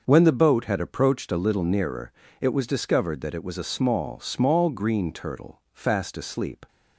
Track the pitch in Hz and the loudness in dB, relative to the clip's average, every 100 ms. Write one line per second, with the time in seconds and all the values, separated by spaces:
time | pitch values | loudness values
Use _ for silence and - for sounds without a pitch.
0 | - 156 170 123 160 120 - 95 85 - | 6 6 6 6 4 4 0 -2 -2 2
1 | 135 117 - 87 98 101 85 101 80 62 | 2 2 -2 0 0 0 0 0 -2 -6
2 | 58 _ - _ 127 139 120 139 - 143 | -12 _ -20 _ -2 -2 -2 -6 0 0
3 | 85 73 78 85 92 87 82 - 127 107 | 0 -4 -6 -6 -8 -8 -8 0 0 2
4 | 69 - - - 127 170 175 107 107 110 | -2 -8 -10 -2 0 2 0 -2 -2 0
5 | 87 - 80 65 - - _ _ 131 101 | -2 -4 -10 -8 -12 -20 _ _ -2 -2
6 | 90 82 - - 85 57 - _ _ | -4 -10 -10 -6 -6 -8 -20 _ _